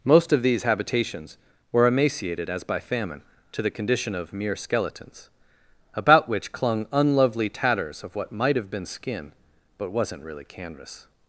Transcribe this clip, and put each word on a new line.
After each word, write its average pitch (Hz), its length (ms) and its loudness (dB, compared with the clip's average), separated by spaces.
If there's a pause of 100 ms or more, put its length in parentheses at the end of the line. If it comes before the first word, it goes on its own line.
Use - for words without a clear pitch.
Most 160 300 6
of 131 80 2
these 120 220 2
habitations 104 720 -2 (340)
were 120 140 6
emaciated 117 640 0
as 90 140 -6
by 92 160 -4
famine 98 420 -6 (300)
to - 100 -6
the 107 80 0
condition 107 460 -2
of 87 180 -8
mere 101 220 -4
skeletons, - 760 -6 (640)
about 147 340 6
which 107 240 -4
clung 110 400 -2
unlovely 135 580 4
tatters 98 540 -2
of 92 140 -10
what 101 160 -4
might 131 240 0
have 104 140 -2
been 98 160 -6
skin, 90 480 -10 (440)
but 95 140 -6
wasn't 95 320 -4
really 76 220 -12
canvas. 80 600 -14 (200)